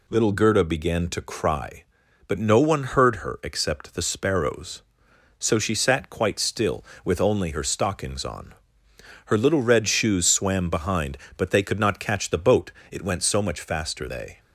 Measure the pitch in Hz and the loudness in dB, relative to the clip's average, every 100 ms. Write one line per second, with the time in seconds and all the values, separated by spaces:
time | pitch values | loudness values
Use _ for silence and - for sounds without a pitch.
0 | _ 113 110 101 110 104 82 82 82 85 | _ 2 2 4 6 6 2 0 -2 -2
1 | 85 - - - 85 76 57 - _ _ | -2 -6 -10 -4 -2 -2 -6 -16 _ _
2 | _ _ - 90 107 107 156 151 131 - | _ _ -8 -4 4 4 4 0 0 4
3 | 127 110 64 - 73 - - - - - | 4 2 -8 -8 -8 -4 -4 -6 -8 -6
4 | - - 98 95 71 - - - _ _ | -6 -4 -2 0 -2 -6 -14 -18 _ _
5 | _ _ _ _ - 113 - 110 - 131 | _ _ _ _ 0 0 0 -2 0 0
6 | - - 107 - - - 101 57 - - | -2 -2 -2 0 -6 -2 -2 -4 -12 -8
7 | - 90 95 104 87 76 71 - 104 - | -4 0 2 0 -2 -4 -6 -2 -4 -4
8 | 65 65 62 50 50 - _ _ _ - | -10 -8 -10 -12 -16 -20 _ _ _ -20
9 | - - - 107 135 160 117 117 104 - | -20 -20 0 4 4 4 6 4 4 0
10 | 113 92 85 - 101 95 87 82 80 92 | 2 2 2 2 0 0 0 -2 -2 -2
11 | 71 - - - 95 104 98 98 104 101 | -2 -8 -16 -6 0 2 0 0 0 0
12 | - 101 - 90 110 113 - - - - | -4 -4 -4 0 4 4 2 -20 -16 -8
13 | 92 87 - 104 90 85 - 80 76 - | -6 -2 0 0 -2 -6 -6 -6 -6 -8
14 | 62 64 50 - _ | -8 -10 -12 -16 _